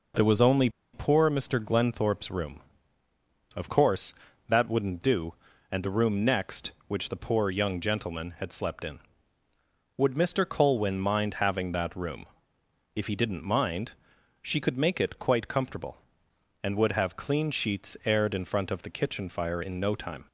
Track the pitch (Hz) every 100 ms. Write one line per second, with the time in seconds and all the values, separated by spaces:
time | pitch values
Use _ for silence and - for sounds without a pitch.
0 | _ - 107 107 123 135 127 _ _ -
1 | - 151 156 143 - 123 107 113 120 -
2 | 107 98 - 95 76 73 - _ _ _
3 | _ _ _ _ _ 98 - - 139 95
4 | - - - _ - 113 113 113 101 87
5 | 135 107 82 - _ _ _ 95 95 101
6 | 117 101 113 117 - - - _ _ 101
7 | - 98 - 113 101 92 101 90 95 107
8 | 87 82 85 - 92 - 90 - 80 71
9 | _ _ _ _ _ _ _ _ _ -
10 | 135 131 175 - 185 - 143 123 101 95
11 | 98 104 104 - 101 95 92 87 85 92
12 | 85 62 50 _ _ _ _ _ _ -
13 | 101 104 113 87 87 117 110 85 117 -
14 | _ _ _ _ - 151 147 127 156 -
15 | 98 - - 120 - 135 131 95 69 -
16 | _ _ _ _ _ _ 101 101 110 -
17 | 92 - - 147 156 - 110 101 - -
18 | 110 110 107 101 90 104 95 95 - -
19 | 143 - 92 - 85 85 95 92 98 104
20 | - 69 -